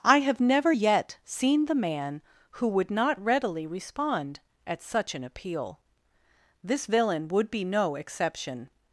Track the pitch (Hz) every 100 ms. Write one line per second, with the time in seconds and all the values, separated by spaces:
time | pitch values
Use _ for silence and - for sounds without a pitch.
0 | 220 285 277 240 247 269 330 262 214 202
1 | - - - - 262 294 302 294 180 151
2 | 143 147 _ _ _ - 240 190 190 208
3 | 262 269 208 269 240 160 156 170 - -
4 | 302 214 143 143 _ _ - 170 - 226
5 | - 147 127 - 185 165 104 - _ _
6 | _ _ _ _ _ _ 180 277 - 226
7 | 226 160 156 190 220 220 185 208 180 143
8 | - - 165 - - 123 120 _ _